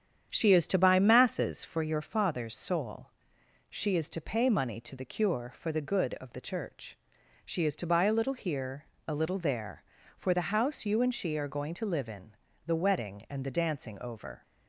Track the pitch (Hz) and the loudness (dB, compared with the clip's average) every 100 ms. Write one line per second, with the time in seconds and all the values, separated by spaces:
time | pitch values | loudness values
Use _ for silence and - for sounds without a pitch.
0 | _ _ _ - 214 180 160 180 185 185 | _ _ _ 2 6 6 6 4 6 6
1 | 196 233 254 - 107 76 - 165 156 156 | 6 6 6 2 0 -2 -4 -4 -2 -2
2 | - 220 196 127 113 - - 175 120 - | -2 0 0 0 -4 -2 0 0 -2 -8
3 | - _ _ _ _ _ _ - 214 175 | -14 _ _ _ _ _ _ -2 0 0
4 | 151 160 - 220 254 185 127 107 - 123 | 0 -6 -4 0 2 2 0 -4 -8 -10
5 | 131 - 214 131 120 - 165 156 143 196 | -10 0 2 2 -4 -8 -4 -2 0 0
6 | 131 - 120 131 - 185 127 - - - | 0 -2 -8 -10 -6 -6 -6 -12 -18 -18
7 | _ _ _ _ - - 156 - 160 170 | _ _ _ _ -8 -2 0 0 2 2
8 | 196 220 226 269 185 139 131 139 - _ | 4 2 0 -2 -2 -2 -4 -8 -14 _
9 | - 151 160 190 156 120 104 76 _ _ | -6 -2 0 0 0 -2 -6 -12 _ _
10 | - - - 180 160 214 262 - 208 214 | -20 -6 0 0 0 0 0 -2 -2 0
11 | 247 - 165 151 143 147 147 170 214 165 | 0 0 -2 -2 -2 -4 -4 -4 -2 -2
12 | 117 101 90 - _ _ - 165 190 180 | -2 -8 -12 -20 _ _ -4 0 2 0
13 | 104 101 - 139 135 127 165 147 - 101 | -2 -10 -8 -6 -2 -2 -2 -2 -8 -8
14 | 120 113 - 120 _ _ | -8 -8 -10 -12 _ _